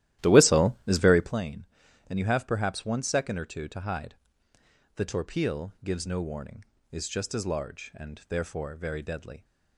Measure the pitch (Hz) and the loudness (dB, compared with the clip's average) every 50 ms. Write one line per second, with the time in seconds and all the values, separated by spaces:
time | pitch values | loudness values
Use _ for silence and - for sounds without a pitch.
0 | _ _ _ _ - 87 98 143 151 - - 78 82 110 - - _ - 95 85 | _ _ _ _ 4 10 10 10 10 10 6 6 6 4 2 -4 _ 0 0 6
1 | - 92 90 85 - - - 113 92 76 71 - - _ _ _ _ _ _ _ | 6 8 8 6 4 0 -6 -6 -6 -8 -10 -12 -16 _ _ _ _ _ _ _
2 | _ - 95 95 95 107 120 117 - - 117 104 107 98 95 - - 110 113 127 | _ -6 -4 -2 0 0 0 -2 0 -2 -2 -2 -2 -4 -4 -6 -6 -6 -6 -4
3 | 135 - - 139 135 - 104 87 80 - - 82 76 76 - 92 92 104 95 78 | -4 -2 -2 -2 -2 -2 -6 -6 -6 -8 -8 -10 -10 -8 -10 -10 -6 -6 -6 -6
4 | 76 - - _ _ _ _ _ _ _ _ _ _ _ _ _ _ _ _ - | -8 -12 -18 _ _ _ _ _ _ _ _ _ _ _ _ _ _ _ _ -6
5 | 101 - - 92 82 - - 170 160 120 76 73 85 95 - _ - 95 90 87 | -6 -4 -2 -6 -6 -4 -4 -2 -2 -2 -2 -4 -8 -10 -14 _ -6 -4 -4 -4
6 | 85 90 90 90 85 78 76 73 67 - - - - _ _ _ _ _ - 82 | -4 -4 -4 -4 -4 -4 -6 -8 -10 -12 -16 -18 -20 _ _ _ _ _ -10 -8
7 | - - - 98 98 - - 113 95 95 80 76 69 65 - - - - - - | -8 -6 -6 -6 -6 -4 -6 -4 -2 -2 -2 -2 -4 -8 -12 -16 -18 -18 -14 -14
8 | 76 76 76 - - _ 87 85 82 - - 82 76 71 80 80 87 80 78 76 | -12 -12 -12 -14 -10 _ -4 -4 -4 -4 -6 -6 -6 -6 -8 -8 -6 -6 -6 -6
9 | 73 87 82 76 - - 69 - _ _ _ _ _ _ _ | -6 -8 -8 -8 -10 -14 -16 -16 _ _ _ _ _ _ _